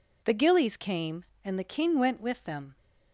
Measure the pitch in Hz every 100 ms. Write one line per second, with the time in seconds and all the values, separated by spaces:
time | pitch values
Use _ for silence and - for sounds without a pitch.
0 | _ _ - 220 302 359 233 - 196 175
1 | 160 165 - _ 196 190 190 - 339 302
2 | 254 233 226 247 - 147 139 - _ _
3 | _